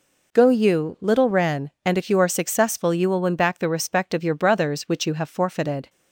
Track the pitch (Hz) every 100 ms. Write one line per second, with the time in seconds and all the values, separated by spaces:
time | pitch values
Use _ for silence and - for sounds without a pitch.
0 | _ _ _ - 254 240 214 165 156 -
1 | 190 233 254 190 170 143 143 _ 185 180
2 | 180 196 180 - 165 - 220 - 170 170
3 | 185 185 180 175 175 - 165 165 - 185
4 | 185 170 165 156 185 214 151 147 - 165
5 | 165 156 160 - 180 - 147 139 - _
6 | _